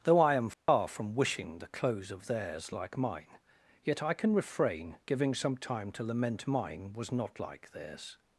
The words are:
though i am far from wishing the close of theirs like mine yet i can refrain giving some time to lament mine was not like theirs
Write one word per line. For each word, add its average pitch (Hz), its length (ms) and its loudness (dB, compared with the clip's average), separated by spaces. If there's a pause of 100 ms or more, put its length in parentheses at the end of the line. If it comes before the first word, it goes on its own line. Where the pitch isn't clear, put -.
though 170 160 8
i 151 140 8
am 117 160 2
far 107 380 4
from 104 260 -6
wishing 92 460 0
the - 80 -12
close 104 420 -2
of 95 160 -10
theirs 90 460 -4
like 92 260 -6
mine 110 300 -2 (560)
yet 147 180 0
i 156 140 0
can 220 180 2
refrain 98 720 0
giving 135 300 2
some 131 220 0
time 104 340 -4
to - 120 -6
lament 117 440 -2
mine 101 460 -4
was 113 180 -8
not 123 280 -4
like - 340 -10
theirs 76 460 -12 (200)